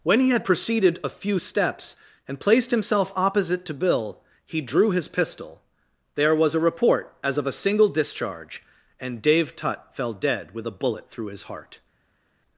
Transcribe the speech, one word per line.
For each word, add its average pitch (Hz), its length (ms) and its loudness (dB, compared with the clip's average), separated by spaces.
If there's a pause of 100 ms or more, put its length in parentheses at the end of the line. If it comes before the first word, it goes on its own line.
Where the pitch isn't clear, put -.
When 202 160 4
he 262 100 4
had 240 140 2
proceeded 190 600 2
a 143 60 0
few 196 300 -2
steps - 580 -2 (320)
and 139 120 -8
placed 233 300 4
himself 208 460 0
opposite 185 500 0
to 151 80 -6
Bill, 131 460 -2 (260)
he 160 140 -6
drew 170 320 2
his 175 160 -2
pistol; 82 540 -6 (520)
there 156 220 2
was 156 180 2
a 160 60 2
report 165 540 2 (100)
as 135 140 -2
of 135 80 -2
a 135 60 -2
single 208 360 2
discharge, 104 760 -4 (380)
and 123 220 -10
Dave 156 340 2
Tutt - 380 -8
fell 120 200 -4
dead 101 400 -4
with 110 120 -8
a 113 60 -6
bullet 110 380 -4
through 113 180 -8
his 101 160 -10
heart. - 360 -16 (760)